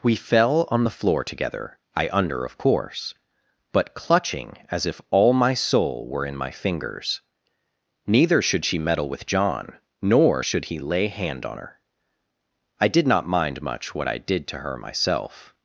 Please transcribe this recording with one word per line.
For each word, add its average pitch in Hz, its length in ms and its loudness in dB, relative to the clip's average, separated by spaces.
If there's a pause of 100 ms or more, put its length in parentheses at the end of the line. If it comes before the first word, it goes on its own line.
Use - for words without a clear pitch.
We 117 120 4
fell 123 560 2
on 120 140 2
the 113 120 -2
floor 82 280 2
together, 57 540 -8 (160)
I 80 160 0
under 73 360 0
of - 100 -12
course, - 580 0 (560)
but - 240 0
clutching 76 640 -2 (160)
as 87 140 -2
if 80 240 -4
all 107 240 6
my 127 180 4
soul 71 560 0
were 69 160 -4
in 69 140 -6
my 65 120 -6
fingers. 65 720 -6 (880)
Neither 143 340 4
should 92 240 -2
she - 140 -2
meddle 78 320 0
with 67 160 -8
John, 92 480 -2 (260)
nor 104 420 4
should 78 260 -2
he 80 120 -8
lay 87 300 -2
hand 76 380 -6
on 55 120 -8
her! - 220 -16 (1000)
I 104 100 4
did 156 180 4
not 98 200 2
mind 80 360 0
much 64 320 -8
what 73 120 -4
I 60 120 -4
did 85 300 -2
to - 100 -10
her 67 180 -8
myself. 55 760 -4 (100)